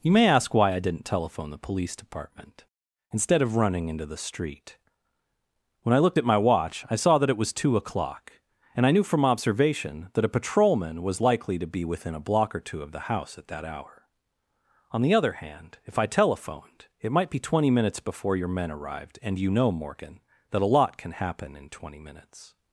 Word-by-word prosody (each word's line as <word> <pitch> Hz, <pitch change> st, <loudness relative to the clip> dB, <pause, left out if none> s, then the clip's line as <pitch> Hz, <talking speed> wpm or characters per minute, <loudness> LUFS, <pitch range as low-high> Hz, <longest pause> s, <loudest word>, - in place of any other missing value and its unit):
"You 160 Hz, -, +2 dB
may 225 Hz, +3 st, +8 dB
ask 130 Hz, -, +4 dB
why 105 Hz, -4 st, +5 dB
I 90 Hz, -, -2 dB
didn't 90 Hz, -3 st, -4 dB
telephone 75 Hz, -2 st, -5 dB
the 75 Hz, -, -14 dB
Police 95 Hz, -3 st, -5 dB
Department, -, -, -16 dB, 0.5 s
instead 135 Hz, +9 st, +3 dB
of 115 Hz, -4 st, -2 dB
running 90 Hz, -7 st, +1 dB
into 80 Hz, -1 st, -7 dB
the 75 Hz, 0 st, -11 dB
street. 75 Hz, -3 st, -9 dB, 1.1 s
When 120 Hz, -, +3 dB
I 130 Hz, -, +6 dB
looked 170 Hz, 0 st, +4 dB
at 145 Hz, -6 st, +2 dB
my 105 Hz, -, +6 dB
watch 120 Hz, +4 st, +2 dB
I 110 Hz, -, -1 dB
saw 155 Hz, +8 st, +5 dB
that 140 Hz, -1 st, +1 dB
it 130 Hz, -, +2 dB
was 110 Hz, -1 st, -1 dB
two -, -, +1 dB
o'clock, -, -, -4 dB, 0.5 s
and 125 Hz, +1 st, +4 dB
I 135 Hz, -, +5 dB
knew 205 Hz, +2 st, +6 dB
from 165 Hz, -7 st, +1 dB
observation 115 Hz, -, 0 dB
that 110 Hz, -, 0 dB
a 110 Hz, -, -1 dB
patrolman 115 Hz, -, +2 dB
was 95 Hz, -1 st, -3 dB
likely 115 Hz, -6 st, +1 dB
to 90 Hz, -, -6 dB
be 85 Hz, +2 st, -6 dB
within 85 Hz, -1 st, -6 dB
a 75 Hz, -, -10 dB
block 105 Hz, +5 st, 0 dB
or -, -, -5 dB
two 80 Hz, -, -10 dB
of 75 Hz, +1 st, -13 dB
the -, -, -10 dB
house -, -, -5 dB
at -, -, -20 dB
that 75 Hz, +1 st, -9 dB
hour. 75 Hz, -4 st, -13 dB, 0.9 s
On 115 Hz, -, -2 dB
the 135 Hz, -, +4 dB
other 225 Hz, -, +4 dB
hand, 75 Hz, -1 st, -16 dB
if -, -, -7 dB
I -, -, +3 dB
telephoned, -, -, -1 dB, 0.2 s
it 110 Hz, -, -5 dB
might 175 Hz, +1 st, +2 dB
be 140 Hz, -, -4 dB
twenty 150 Hz, +1 st, +2 dB
minutes 115 Hz, -5 st, +2 dB
before 95 Hz, -1 st, -4 dB
your 90 Hz, -1 st, -3 dB
men 90 Hz, -2 st, -4 dB
arrived, 75 Hz, -1 st, -11 dB
and 95 Hz, -1 st, -4 dB
you 95 Hz, 0 st, -1 dB
know, 120 Hz, +1 st, +3 dB
Morgan, 75 Hz, -4 st, -11 dB, 0.3 s
that -, -, -1 dB
a -, -, +2 dB
lot -, -, +4 dB
can -, -, -11 dB
happen 70 Hz, +2 st, -8 dB
in 70 Hz, 0 st, -20 dB
twenty 75 Hz, -1 st, -15 dB
minutes." 75 Hz, -1 st, -20 dB
100 Hz, 210 wpm, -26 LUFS, 80-125 Hz, 1.1 s, may